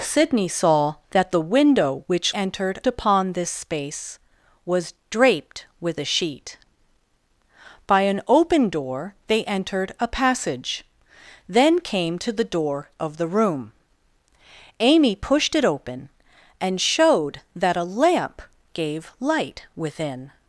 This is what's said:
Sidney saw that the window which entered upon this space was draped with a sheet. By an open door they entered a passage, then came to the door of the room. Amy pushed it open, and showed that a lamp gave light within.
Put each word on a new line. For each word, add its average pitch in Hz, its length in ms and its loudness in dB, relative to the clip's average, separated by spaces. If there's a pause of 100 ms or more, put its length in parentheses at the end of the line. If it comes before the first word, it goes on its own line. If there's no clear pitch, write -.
Sidney 269 460 0
saw 151 480 2 (160)
that 185 200 2
the 175 100 2
window 196 640 2
which 175 260 -2
entered 190 540 -4
upon 196 460 0
this 175 180 -4
space - 680 -10 (460)
was 175 300 -2 (160)
draped 220 560 0 (140)
with 165 180 -4
a 143 60 -6
sheet. - 520 -6 (1300)
By 196 160 4
an 196 240 0
open 294 440 4
door 139 440 -6 (120)
they 220 180 0
entered 190 540 -4
a 240 100 -2
passage, 240 760 -4 (600)
then 285 320 4
came 175 400 -2
to 233 140 -6
the 214 120 -2
door 147 440 -2 (100)
of 156 200 -6
the 165 80 -2
room. 165 460 -2 (1080)
Amy 262 340 6
pushed - 400 0
it 294 100 2
open, 135 440 -4 (500)
and 185 220 -2
showed 233 600 2 (120)
that 180 220 0
a 175 80 -2
lamp 220 560 0 (320)
gave 160 480 -6
light 277 460 -4 (100)
within. 139 540 -8 (180)